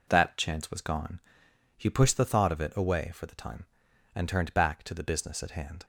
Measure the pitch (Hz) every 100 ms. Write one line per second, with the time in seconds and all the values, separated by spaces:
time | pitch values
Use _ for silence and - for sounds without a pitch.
0 | _ 90 85 - - 80 - 90 - 80
1 | 80 90 _ _ _ _ _ _ 107 -
2 | 131 - 127 107 95 80 76 - 92 87
3 | - - - - - - - _ _ _
4 | _ - 87 92 82 - 80 73 - 82
5 | 76 80 - 78 - - 73 82